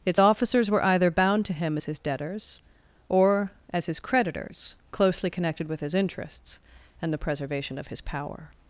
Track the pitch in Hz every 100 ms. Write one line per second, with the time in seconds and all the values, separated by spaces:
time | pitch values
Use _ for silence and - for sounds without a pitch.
0 | - 175 196 214 240 247 208 208 190 185
1 | 180 170 185 214 202 156 165 151 151 156
2 | 151 135 147 208 - - _ _ _ _
3 | _ 185 190 202 202 - - 175 165 160
4 | - 262 196 - - - - - _ -
5 | 190 180 185 - 170 160 156 156 147 180
6 | 196 - - - - - _ - - _
7 | 165 151 - 143 139 143 139 135 156 120
8 | - 143 147 - 156 -